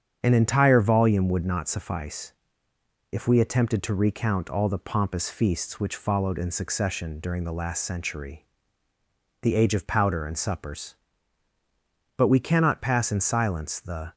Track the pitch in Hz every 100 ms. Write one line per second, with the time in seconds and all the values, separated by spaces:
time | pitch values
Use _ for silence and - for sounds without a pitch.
0 | _ _ 123 120 110 131 139 123 101 113
1 | 113 101 92 90 90 90 73 - - 87
2 | 76 - - _ _ _ _ _ _ _
3 | _ 101 - 120 113 127 113 107 - 98
4 | 104 - 113 98 90 90 104 92 - 107
5 | 101 90 - - 107 85 - - 101 -
6 | - 101 95 87 87 - 92 - 98 -
7 | 82 78 90 87 85 82 85 80 - 87
8 | - 76 69 76 _ _ _ _ _ _
9 | _ _ _ _ 120 104 113 104 - 113
10 | 101 87 76 76 - 87 76 73 - _
11 | _ _ _ _ _ _ _ _ _ _
12 | _ - 120 131 - 165 160 - 131 123
13 | 113 101 - 117 113 82 78 - - 82
14 | 78